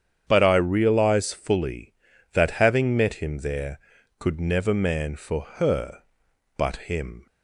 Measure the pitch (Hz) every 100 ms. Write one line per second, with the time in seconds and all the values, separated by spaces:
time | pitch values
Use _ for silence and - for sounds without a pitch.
0 | _ _ _ 104 95 92 90 101 110 110
1 | 107 107 - - - 98 73 60 - _
2 | _ _ _ 92 82 - 113 127 131 120
3 | 110 - 78 73 71 71 69 71 _ _
4 | _ _ 90 78 85 90 101 104 95 80
5 | 76 76 - 80 - - 165 73 60 -
6 | _ _ _ _ _ - 69 - - 85
7 | 65 58 _ _